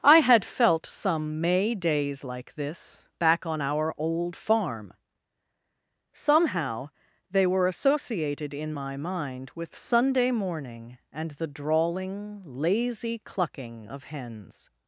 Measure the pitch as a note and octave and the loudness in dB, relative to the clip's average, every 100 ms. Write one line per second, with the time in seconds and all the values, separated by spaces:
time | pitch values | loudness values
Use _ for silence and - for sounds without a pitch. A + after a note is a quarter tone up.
0 | C4+ D#4+ B3 A#3 - - A#3 E3 - - | 8 6 8 6 4 2 4 4 -2 -4
1 | G3 D#3+ D3+ D#3 E3+ F3+ G#3 A3+ E3+ D3+ | 0 0 -2 0 2 2 2 0 0 2
2 | C#3+ C#3 B2+ B2+ - - C#3+ E3+ - - | 0 -4 -6 -8 -10 -6 -6 -6 -12 -14
3 | - _ E3 E3 E3 D#3 C#3 D3+ D#3 - | -20 _ 4 4 0 -2 0 0 -2 -2
4 | D#3+ E3 F3 E3+ - A3 E3+ A2+ G#2 - | -2 0 -2 -6 2 2 2 -4 -10 -18
5 | _ _ _ _ _ _ _ _ _ _ | _ _ _ _ _ _ _ _ _ _
6 | _ - - D4+ D#4+ F3 C#3 A2+ C#3 _ | _ -4 4 4 4 0 -2 -4 -8 _
7 | _ _ _ G3 F#3 F#3 F#3 F3+ C4+ D4 | _ _ _ 2 4 4 2 2 2 2
8 | - G3+ D3+ D3 D3 C#3+ D#3 D3+ C3+ C#3 | -2 -2 -2 -2 -4 -4 -4 -4 -4 -4
9 | D#3+ F#3 C#3+ B2+ C3 - E3+ - - A#3+ | -4 -2 -4 -6 -10 -8 -10 -10 0 2
10 | C4+ C4 B3 A#3+ F#3+ D#3+ C3+ A#2 A#2 B2 | 4 2 2 0 -2 -4 -6 -10 -12 -16
11 | _ D3+ D#3+ D3 D#3+ C#3+ C#3+ D#3+ E3 F3+ | _ -8 -6 -4 -6 -4 0 2 2 -2
12 | F#3+ G3+ G#3 G#3 F#3 B2+ D#3+ G#3+ B3 A#3 | -4 -6 -8 -12 -12 -2 0 2 0 -2
13 | A#3 A#3 - - F3+ - A#2+ A#2 A2 C3+ | -6 -6 -6 -2 -2 -2 -10 -10 -10 -12
14 | - D3 A#2+ A2 G2+ - - _ | -8 -8 -6 -10 -12 -18 -20 _